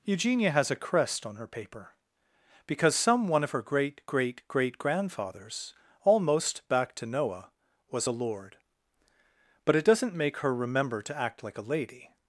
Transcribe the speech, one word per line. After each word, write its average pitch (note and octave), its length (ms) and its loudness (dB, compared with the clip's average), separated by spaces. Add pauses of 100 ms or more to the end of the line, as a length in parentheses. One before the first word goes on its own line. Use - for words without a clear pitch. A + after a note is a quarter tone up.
Eugenia G#3 480 2
has C#3+ 200 2
a C3 40 0
crest - 500 0
on G#2 100 -10
her A2 120 -12
paper, G#2+ 480 -14 (680)
because D#3 300 4
some A#3 320 2
one D3+ 160 2
of C#3+ 80 -4
her C3 100 -2
great C#3+ 440 -2
great B2+ 420 -2
great B2+ 300 0
grandfathers, A#2 960 -6 (300)
almost E3+ 640 2
back B2+ 280 0
to - 100 -10
Noah, A2+ 440 -4 (420)
was B2 160 -2
a B2+ 60 0
lord. A2 440 -6 (1080)
But D3+ 100 6
it D#3 80 2
doesn't A3 320 4
make D3 220 -2
her C3+ 160 0
remember B2 480 -2
to D3 160 -10
act A#2+ 260 -6
like G#2 140 -10
a A2 40 -10
lady. B2+ 480 -6 (180)